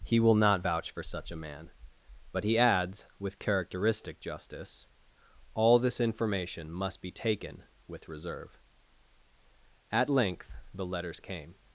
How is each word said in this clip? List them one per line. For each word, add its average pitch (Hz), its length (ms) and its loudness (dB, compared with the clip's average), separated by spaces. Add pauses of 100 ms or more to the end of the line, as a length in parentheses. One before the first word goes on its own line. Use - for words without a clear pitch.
He 113 160 4
will 113 160 8
not 104 280 6
vouch 85 300 -2
for 82 120 -8
such - 280 -8
a 87 40 -8
man; 78 360 -10 (600)
but 92 120 -2
he 110 140 2
adds, 95 480 2 (140)
with 98 200 -6
characteristic 95 800 -2
justice, - 680 -10 (680)
'all 117 260 6
this 120 220 0
information 101 680 -2
must 92 300 -4
be 92 100 -8
taken - 520 -4 (240)
with 82 220 -12
reserve.' 78 500 -10 (1300)
At 123 160 2
length 120 480 0 (180)
the 95 120 -6
letters 87 340 -6
came. 85 360 -10 (180)